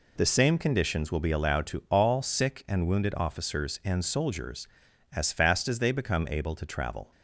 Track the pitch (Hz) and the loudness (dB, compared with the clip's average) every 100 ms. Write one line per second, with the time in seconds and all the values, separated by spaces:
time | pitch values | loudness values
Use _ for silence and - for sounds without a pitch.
0 | _ - 95 - 139 165 160 113 82 80 | _ 0 2 4 4 4 2 2 0 -2
1 | 76 80 80 78 76 73 73 - _ 98 | -2 0 0 2 2 0 -2 -8 _ 4
2 | 110 131 - - 135 - - 95 85 98 | 4 2 -2 -2 -2 -2 -4 -2 0 0
3 | 101 - 80 - - 76 71 - 95 90 | 0 -2 -4 -4 -6 -4 -4 -6 -2 -2
4 | 85 139 156 87 62 69 - _ _ _ | 0 -2 -2 -4 -8 -12 -16 _ _ _
5 | _ 82 76 - 82 87 - 120 120 131 | _ -4 -4 2 4 4 0 0 0 0
6 | - 85 80 76 73 78 71 - 60 52 | 0 0 0 -2 -4 -6 -6 -4 -6 -6
7 | 50 _ | -14 _